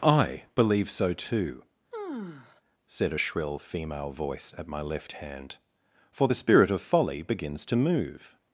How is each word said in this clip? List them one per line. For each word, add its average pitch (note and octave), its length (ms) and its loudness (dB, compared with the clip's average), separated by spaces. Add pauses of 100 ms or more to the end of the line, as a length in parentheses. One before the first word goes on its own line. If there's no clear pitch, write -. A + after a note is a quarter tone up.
"I D3 420 4 (100)
believe G#2 340 2
so F#2 240 0
too," E2+ 500 -4 (1200)
said F2+ 260 -4
a D2+ 60 -4
shrill D2 440 -4
female D2 520 -8
voice C#2 460 -8
at D#2+ 160 -12
my D2+ 80 -8
left D2+ 320 -8
hand, C#2 460 -14 (520)
"for C#3 180 0
the B2 140 0
spirit C#3 300 8
of F#2+ 100 2
folly E2+ 440 0
begins E2 420 -6
to - 100 -2
move." B2 600 -2 (180)